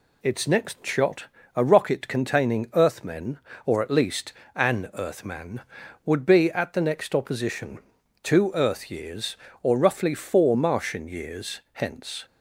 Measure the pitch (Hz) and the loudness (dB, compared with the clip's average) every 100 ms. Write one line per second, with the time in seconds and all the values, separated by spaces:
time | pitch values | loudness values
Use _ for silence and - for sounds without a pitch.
0 | _ _ 135 127 139 202 - - - - | _ _ -4 -2 0 0 0 -12 -4 0
1 | 135 - - _ _ - 127 202 - 135 | 0 -2 -18 _ _ -2 6 6 4 -4
2 | - 127 127 143 127 113 113 170 165 - | -2 -4 0 2 2 0 0 2 2 2
3 | 92 80 92 147 - - - 107 107 143 | -10 -8 -8 -10 -14 -8 0 0 2 2
4 | 101 - - - - - 127 113 92 - | 2 -2 -10 -20 -16 -2 0 0 -4 -8
5 | 87 - 101 82 85 120 - - - - | -8 -8 -12 -12 -12 -14 -14 -20 -20 -10
6 | - 151 131 185 160 180 175 185 156 156 | -2 0 6 6 6 -2 -4 -2 -2 -2
7 | - 147 131 123 117 - 73 - _ _ | -2 -2 -2 -4 -4 -6 -12 -14 _ _
8 | _ _ - 165 202 175 127 85 - 82 | _ _ 2 4 4 0 0 0 -10 -10
9 | 78 90 - - - - 131 120 185 - | -10 -8 -10 -10 -20 -4 0 4 2 2
10 | 170 151 - 196 151 117 165 120 - - | -4 -4 2 4 6 4 2 0 -4 -8
11 | 80 87 76 90 101 - _ - 104 - | -8 -10 -10 -10 -10 -12 _ -8 -8 -8
12 | - - - _ | -14 -14 -14 _